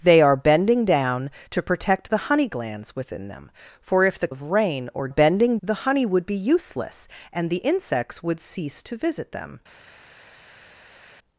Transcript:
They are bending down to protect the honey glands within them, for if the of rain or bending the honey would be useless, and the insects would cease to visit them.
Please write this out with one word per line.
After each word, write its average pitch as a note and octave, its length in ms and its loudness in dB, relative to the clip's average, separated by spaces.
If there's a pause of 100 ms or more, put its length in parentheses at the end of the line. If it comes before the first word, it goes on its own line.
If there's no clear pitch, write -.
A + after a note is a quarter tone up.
They E3+ 180 8
are C#3+ 140 6
bending F3+ 500 2
down C3+ 440 0 (220)
to F3 120 -2
protect - 460 -2
the G#3+ 200 -2
honey D4 180 2
glands A2 480 -10
within G2 320 -10
them, - 240 -16 (300)
for F#3 240 2
if F#3+ 140 0
the E3+ 100 -2
of C#3 220 -12
rain E3 440 -2
or C3+ 140 -6
bending F#3+ 540 4
the G3+ 200 -4
honey C4+ 240 0
would F3+ 200 0
be G3+ 100 -4
useless, G3+ 720 -2 (240)
and E3+ 180 -4
the F3 60 0
insects C4 640 -2
would E3+ 160 -2
cease - 440 -4
to A#3+ 140 -10
visit D4+ 360 -4
them. D#2 260 -12 (1800)